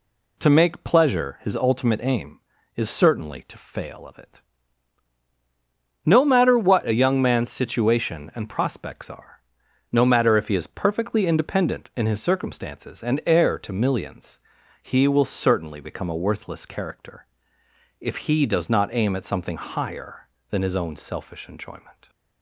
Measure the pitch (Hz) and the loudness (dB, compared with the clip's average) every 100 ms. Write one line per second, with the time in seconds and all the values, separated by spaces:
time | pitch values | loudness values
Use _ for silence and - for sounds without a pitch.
0 | _ _ _ _ 151 143 170 - - 165 | _ _ _ _ 4 6 4 0 2 4
1 | 156 92 69 - - 104 127 123 120 110 | 4 0 -4 -6 -6 0 0 2 0 0
2 | 127 123 73 76 _ _ _ - 110 - | -2 -4 -4 -18 _ _ _ -6 -4 2
3 | 170 117 76 64 - - - 107 78 76 | 2 2 -6 -12 -16 -20 -12 -10 -10 -12
4 | 76 - - - _ _ _ _ _ _ | -18 -20 -20 -20 _ _ _ _ _ _
5 | _ _ _ _ _ _ _ _ _ _ | _ _ _ _ _ _ _ _ _ _
6 | - 214 294 254 247 247 196 185 123 113 | 4 6 6 4 6 4 4 4 4 2
7 | 131 135 131 120 120 - 127 - 110 117 | 2 2 2 2 0 -4 -4 2 2 2
8 | - 78 73 - 104 - 175 - - - | -2 -8 -10 -8 -6 -2 -4 -4 -10 -12
9 | - - - - _ _ _ _ _ 117 | -16 -16 -18 -20 _ _ _ _ _ 2
10 | 123 123 113 107 - 95 82 - 196 208 | 4 4 4 2 2 -2 -2 0 0 0
11 | 220 220 180 160 156 190 185 - - - | -2 0 2 0 0 0 0 -2 -8 -2
12 | 110 104 - 185 - - 85 71 - - | 0 0 0 0 -2 -8 -10 -10 -16 -8
13 | 117 143 - 165 143 80 - 95 127 123 | -4 -2 2 2 2 -2 -6 -2 0 0
14 | 69 67 - - _ _ _ _ - 127 | -4 -12 -20 -20 _ _ _ _ -2 2
15 | 139 143 139 - 135 110 80 73 76 - | 4 2 2 0 2 2 -2 -12 -12 -6
16 | 90 82 90 104 - 82 - - 87 - | -4 -2 -2 -2 -6 -12 -10 -10 -10 -12
17 | - - _ _ _ _ _ _ _ _ | -18 -20 _ _ _ _ _ _ _ _
18 | 120 - - 156 131 95 82 113 101 123 | -8 -6 -2 0 2 0 2 0 0 0
19 | 107 95 - 95 - 82 - - 120 80 | 0 -2 -2 -4 -4 -8 -8 -6 -6 -8
20 | - - _ _ _ 98 95 90 85 76 | -12 -18 _ _ _ -2 0 -2 -4 -8
21 | - 85 - - - 80 - - - _ | -8 -8 -10 -18 -16 -16 -16 -16 -20 _
22 | _ _ _ _ | _ _ _ _